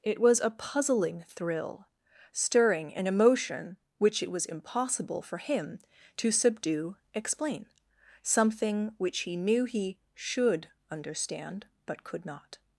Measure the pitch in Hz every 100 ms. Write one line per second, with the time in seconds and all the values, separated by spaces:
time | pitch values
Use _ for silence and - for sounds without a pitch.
0 | 214 - 233 233 226 220 - 285 277 240
1 | 165 170 165 - 170 160 - - - _
2 | _ _ - - - 240 233 165 151 -
3 | 190 196 226 254 - - 165 190 _ _
4 | 208 208 185 180 - 160 - 240 254 -
5 | 151 156 - 185 - 269 151 - _ _
6 | - - 226 214 240 220 160 156 165 202
7 | _ 214 220 - 302 - 208 _ _ _
8 | - - - - 220 220 214 208 214 220
9 | 180 - - 175 190 233 247 220 190 185
10 | _ - - - 247 175 160 _ _ 156
11 | 147 156 - 156 156 190 - _ - -
12 | - 170 175 147 _ - _